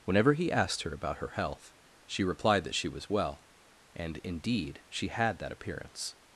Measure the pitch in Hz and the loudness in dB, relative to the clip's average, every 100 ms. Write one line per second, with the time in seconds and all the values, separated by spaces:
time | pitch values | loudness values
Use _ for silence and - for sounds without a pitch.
0 | - 95 123 147 175 123 95 - 82 78 | 4 6 6 4 2 2 2 0 -4 -4
1 | 76 73 69 - 85 71 - - - - | -4 -4 -4 -2 -4 -4 -14 -20 -20 -20
2 | - - 92 85 110 101 71 - 80 69 | -8 0 0 2 4 4 2 -2 -4 -6
3 | - 101 80 69 - - - - - - | 0 2 2 -2 -16 -20 -20 -20 -16 -8
4 | 82 78 - 85 110 120 71 - - - | -6 -6 -6 -4 0 0 -2 -8 -10 -6
5 | 95 110 113 90 69 - - - - - | -4 0 0 0 -8 -8 -6 -8 -10 -10
6 | - - - | -10 -10 -20